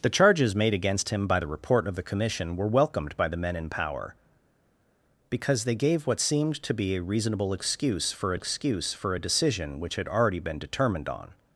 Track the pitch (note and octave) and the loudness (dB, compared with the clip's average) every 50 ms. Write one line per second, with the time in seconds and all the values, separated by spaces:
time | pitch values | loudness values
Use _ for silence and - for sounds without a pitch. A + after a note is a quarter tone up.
0 | - B2 - - F#3 G#3 G3+ D#3+ C3+ A2 F#2+ G#2 G#2+ A2+ G#2 F#2 F#2+ G2 G2 G2+ | 2 2 4 6 6 8 8 6 2 2 4 4 4 4 2 2 2 0 0 0
1 | - - A2 G2+ G2+ F#2 F#2 F2+ E2+ D2 D#2 - - - B2+ A#2 - G2+ F2+ E2 | -2 -2 -2 -2 2 2 2 2 2 -2 -6 -8 0 2 2 2 2 0 -6 -6
2 | E2 - G#2 G2+ A2 A2+ - - F2+ E2 F2 F2 G2+ G#2+ A2+ C3 D3 D#3 - F#2+ | -6 -4 -2 -2 -2 -2 -2 -4 -4 -4 -2 -2 -2 2 4 4 2 2 0 -4
3 | D2+ D2 - - F2 D#2+ E2 E2+ F2 F2 F2 E2+ D#2+ D#2+ - - E2 D2+ C#2+ A#1+ | -4 -4 0 0 0 0 0 -2 -2 -2 -2 -4 -6 -6 -4 -4 -4 -4 -4 -6
4 | G1+ - - _ _ _ _ _ _ _ _ _ _ _ _ _ _ _ _ _ | -8 -10 -14 _ _ _ _ _ _ _ _ _ _ _ _ _ _ _ _ _
5 | _ _ _ _ _ _ C#3 - - - C#3 A2+ G#2+ B2 A#2 A2 C3+ D3 E3+ D#3+ | _ _ _ _ _ _ -6 -2 0 0 0 2 2 0 0 2 2 2 2 2
6 | - C3 A#2 - - - D3+ D3 D3+ D#3 D3+ - - - B2 G#2+ G2+ F#2+ F#2+ F#2 | 0 0 0 0 0 0 2 2 2 0 -2 -4 -4 -4 -2 0 0 0 0 -2
7 | F2 F2+ G#2 A2+ G#2+ A2+ G#2+ G2 G#2 F#2+ G2 F2+ - - - - D3 C#3 G2+ D#2+ | -2 0 0 0 0 0 0 0 0 -2 -2 -2 -2 -4 -4 0 0 0 0 0
8 | - - - - - F#2+ F2+ F2+ - - - - - D3 A2+ F2 - - - - | -2 -4 -4 -2 -2 -2 -2 -2 -4 -6 -6 -2 -2 -2 -2 -2 -2 -6 -6 -4
9 | - G2+ F#2 F2+ F2+ F2+ - - E3 D3+ A2 F#2+ D#2+ C#2+ C#2 D2 E2+ E2+ - - | -4 -2 -2 -2 -2 -2 0 2 2 2 0 0 -4 -6 -6 -6 -6 -4 -4 -4
10 | F2+ C#2+ E2 A2 A#2+ G#2+ F#2 E2+ D#2 D#2+ D#2 D2 D2+ - - - - A2 F#2+ D#2 | -4 0 2 4 4 4 2 0 -4 -4 -6 -6 -8 -8 -2 0 0 0 0 -2
11 | C#2+ C#2 B1 G1+ G1+ G1+ - _ _ _ _ | -4 -6 -6 -8 -10 -18 -20 _ _ _ _